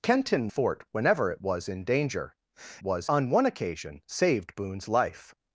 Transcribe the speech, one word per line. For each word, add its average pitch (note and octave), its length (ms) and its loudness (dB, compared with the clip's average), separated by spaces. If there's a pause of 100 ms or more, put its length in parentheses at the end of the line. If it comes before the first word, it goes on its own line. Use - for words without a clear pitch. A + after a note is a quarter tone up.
Kenton A3+ 440 2
fort G#2 460 -2
whenever A#2 400 2
it - 80 -8
was F#2 300 -2
in F#2 160 -6
danger, A#2+ 480 0 (460)
was F#2 300 -2
on C#3+ 220 2
one A#3 160 4
occasion D#2+ 600 -6
saved C3 480 0
Boone's G2 320 -8
life. G#2+ 480 0 (180)